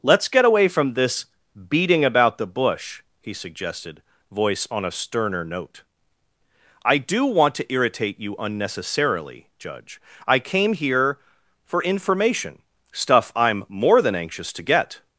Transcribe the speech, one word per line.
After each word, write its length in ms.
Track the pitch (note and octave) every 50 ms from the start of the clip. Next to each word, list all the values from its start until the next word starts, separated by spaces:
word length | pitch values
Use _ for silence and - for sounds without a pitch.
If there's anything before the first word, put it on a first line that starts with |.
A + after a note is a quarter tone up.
| -
"Let's 240 | C3+ E3+ - -
get 180 | - - B3+ B3
away 220 | A#3 A3 G#3 G3
from 260 | F3+ - D#3+ C#3+ C3+ A#2
this 320 | B2+ B2+ B2 - - - _ _ _ _ _ _ G2+ F#2 F2+
beating 340 | - E3 F#3 E3+ F3+ D#3+ C#3+
about 340 | C3 A#2 B2 A#2+ A2+ -
the 100 | - A2+
bush," 540 | F#2 F#2 B2 C3 A#2 E2 - - - - - _ _ _ _
he 140 | _ A2 G2
suggested, 680 | - - F2+ D#2 - F#2+ E2+ E2 - - E2+ D#2 - _ _ _ _ _ _
voice 360 | G2 G#2 G#2+ G#2 G2 - - -
on 140 | A#2+ G#2 F#2+
a 60 | F2
sterner 520 | - - - - - A#2 A2 G#2 F#2+ F2 E2
note. 400 | E2 F2 F2+ E2 - _ - _ _ _ _ _ _ _ _ _ _ _ _ _ _ _ _ _ _ _ _ _
"I 140 | A2 C#3
do 280 | C#3+ B2 - F#3 A#3 C#4
want 300 | C#4 A3 E3+ D3 C#3+ -
to 180 | - - - C3
irritate 460 | B2+ B2 A2+ - - A#2+ G#2 G2+ -
you 160 | G#2+ G2+ G2+
unnecessarily, 1120 | - G#2+ G#2+ G#2+ G#2 G2+ F#2+ - - F2+ - - - D3 C#3 G2+ E2+ D2+ C2+ B1 B1+ _ _ _
judge. 440 | _ - E2 C#2 B1 _ - - - _ - - - -
I 120 | - C3 C3
came 340 | B2 - - F#3+ G3+ G#3+ A3
here 460 | D3+ D3+ C3+ B2+ B2+ C3 C#3 C#3+ _ _ _ _ _ _ _ _ _ _
for 180 | _ - F3 E3
information 760 | F3 F#3+ G3 - - F#3+ F#3+ G#3 A#3+ B3 - - D#2 C#2 _ _ _ _ _ _ _
stuff 400 | - - - - C3+ A#2+ G#2 - -
I'm 300 | A#2 A#2 A#2 G#2+ G2+ G2
more 340 | _ G2 G2 A2+ D#3+ A3 B3+
than 140 | F3+ A#2 G2
anxious 360 | F2 E2+ D#2+ - - F2 - -
to 80 | -
get. 400 | E2+ - D#3 E3 - - - - _ _ _